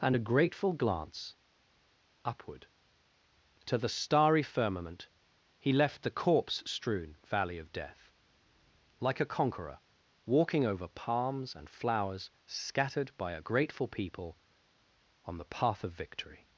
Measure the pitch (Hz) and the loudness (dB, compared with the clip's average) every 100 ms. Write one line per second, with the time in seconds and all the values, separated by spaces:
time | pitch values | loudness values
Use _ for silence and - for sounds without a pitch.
0 | 131 131 110 127 170 - 196 165 117 85 | 4 4 4 4 4 2 -2 2 0 0
1 | 78 - - - _ _ _ _ _ _ | -4 -12 -14 -16 _ _ _ _ _ _
2 | _ _ - 120 - 69 - _ _ _ | _ _ -8 -8 -14 -16 -18 _ _ _
3 | _ _ _ _ _ _ - 120 113 - | _ _ _ _ _ _ -4 -2 -2 -4
4 | - 151 151 156 139 - 110 90 85 85 | 2 6 6 4 2 0 0 0 -6 -12
5 | - _ _ _ _ _ 139 135 147 - | -18 _ _ _ _ _ 2 4 2 0
6 | 120 - 180 160 - - - - 127 101 | -6 0 4 4 2 -8 -6 -6 -2 -2
7 | 80 76 - 101 92 87 78 - 76 - | -4 -14 -4 -2 -2 -6 -8 -8 -10 -14
8 | - _ _ _ _ _ _ _ _ _ | -20 _ _ _ _ _ _ _ _ _
9 | 127 131 147 - 135 - 78 67 _ _ | -2 0 -2 2 0 0 -10 -12 _ _
10 | _ _ - 135 165 160 120 95 87 - | _ _ 2 4 4 2 2 0 -6 -8
11 | - 117 127 135 127 78 76 - 117 113 | -2 0 0 -4 -8 -12 -16 -4 0 0
12 | 98 95 - _ - - - - 135 147 | 0 -4 -12 _ -12 -10 -4 -2 0 -2
13 | 131 - 90 82 - 117 151 - 127 - | -4 -4 -6 -6 0 2 2 -2 -4 -2
14 | 92 - 85 - _ _ _ _ _ _ | -6 -6 -12 -14 _ _ _ _ _ _
15 | _ _ - 85 85 - 120 101 92 85 | _ _ -10 -10 -10 0 0 0 -8 -8
16 | - - 76 73 _ | -10 -10 -14 -18 _